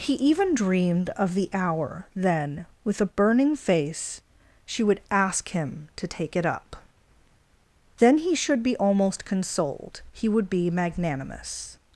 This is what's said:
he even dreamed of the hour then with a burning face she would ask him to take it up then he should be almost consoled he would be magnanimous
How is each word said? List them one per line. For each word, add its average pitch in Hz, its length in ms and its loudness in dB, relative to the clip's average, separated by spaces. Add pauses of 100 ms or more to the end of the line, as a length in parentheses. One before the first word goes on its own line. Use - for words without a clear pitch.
he 285 120 -2
even 320 420 2
dreamed 180 560 2
of 185 240 -2
the 190 180 0
hour 170 600 -2
then 165 500 0 (180)
with 208 180 -2
a 208 40 4
burning 240 500 4
face 165 680 -2 (440)
she - 160 -4
would 202 180 4 (120)
ask 196 380 0
him 151 460 -4
to - 120 -8
take - 280 -6
it 175 80 0
up - 320 -4 (1200)
then 254 180 8
he 330 160 0
should 277 300 0
be 247 140 0
almost 196 480 2
consoled - 760 -4 (100)
he - 160 -4
would 214 220 0
be 175 220 0
magnanimous 170 1040 -6 (180)